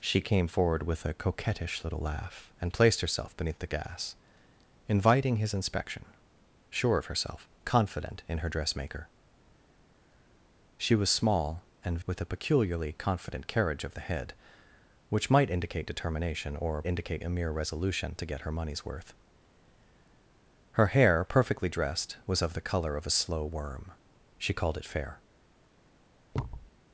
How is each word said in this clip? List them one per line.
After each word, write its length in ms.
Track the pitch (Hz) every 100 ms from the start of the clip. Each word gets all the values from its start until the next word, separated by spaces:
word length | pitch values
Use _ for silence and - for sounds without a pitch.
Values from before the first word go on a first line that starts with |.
She 160 | - 107
came 280 | - 98 87
forward 360 | - 87 80
with 220 | 80 82
a 80 | 82
coquettish 720 | - 95 - - - 82 -
little 180 | 78 78
laugh 500 | 76 76 - - - -
and 140 | 87
placed 280 | - 117 -
herself 360 | - - - -
beneath 220 | 82 -
the 140 | -
gas, 420 | 76 - 82 - - _ - - _ _ - -
inviting 480 | 101 107 127 135
his 180 | 113 107
inspection, 520 | 98 - 92 - - - - _ _ _ _ _
sure 260 | - 123 90
of 80 |
herself, 420 | - - - - - _
confident 580 | - 120 104 - - - -
in 120 | 82
her 100 | 85
dressmaker. 600 | 78 73 - 67 71 78 _ _ _ _ _ _ _ - _ _ _ - - _ _ _
She 200 | _ -
was 160 | 113 98
small 500 | - 113 95 76 85 - _
and 140 | 87 85 92
with 160 | 90
a 40 | 85
peculiarly 680 | 90 - 147 101 85 78
confident 540 | - - 92 - 71 -
carriage 360 | 117 90 71
of 120 | 71 -
the 120 | -
head, 280 | 82 - - - - - - - - _
which 200 | 107 -
might 200 | 135 139
indicate 380 | 90 85 82 -
determination 680 | 82 85 78 85 76 73 71
or, 280 | 82 76
indicate, 380 | 85 87 - 82
a 100 | 87
mere 200 | 87 82
resolution 640 | 78 76 78 95 - 76 76
to 100 | 78
get 140 | 71
her 100 | 80
money's 340 | 80 78 71
worth. 300 | - 67 - - _ _ _ _ - _ - _ _ - _ _ _ _ _
Her 140 | - 104
hair, 380 | 139 113 82
perfectly 440 | 92 131 123 - 90
dressed, 500 | 85 71 78 - - -
was 160 | 90
of 100 | 85
the 80 | 80
colour 340 | - 95 80
of 120 | 73 87
a 40 |
slow 360 | - - 80
worm. 480 | 76 78 73 65 - - _ _ _ _
She 160 | -
called 240 | 98 85 78
it 80 |
fair. 360 | - 78 65 - _ _ _ _ _ _ _ _ _ _ _ - - - - _ _